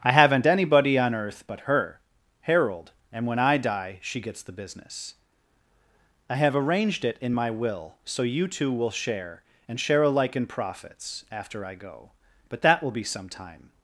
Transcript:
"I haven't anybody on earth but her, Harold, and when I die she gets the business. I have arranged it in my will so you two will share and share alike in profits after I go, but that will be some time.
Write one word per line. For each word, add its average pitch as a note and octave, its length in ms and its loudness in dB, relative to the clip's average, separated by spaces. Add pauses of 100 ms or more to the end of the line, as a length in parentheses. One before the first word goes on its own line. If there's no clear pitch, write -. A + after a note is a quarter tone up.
"I B2+ 80 4
haven't C#3 360 8
anybody D3+ 500 4
on B2 160 2
earth G#2+ 340 -8
but G2+ 140 -12
her, A2+ 380 -2 (420)
Harold, B2 500 0 (200)
and A#2 160 -4
when A#2 120 0
I C#3 180 4
die G2 440 -4
she - 180 -8
gets G2+ 220 -10
the - 100 -16
business. - 640 -14 (1120)
I B2 60 -4
have C#3+ 200 4
arranged E3+ 500 0
it A#2 160 -2
in B2 140 -2
my A#2+ 180 -2
will G#2+ 540 -6
so - 180 -4
you C#3 240 -2
two C#3+ 240 -2
will A#2 200 0
share F#2+ 520 -8 (260)
and A#2+ 100 -8
share D3+ 240 2
alike C#3 320 2
in B2 120 -2
profits - 840 -10
after G#2 340 -10
I F#2+ 100 -10
go, F2 360 -18 (380)
but A#2 140 -10
that E3 200 6
will C3+ 80 -2
be G#2+ 140 -6
some F#2+ 240 -8
time. E2 420 -18 (120)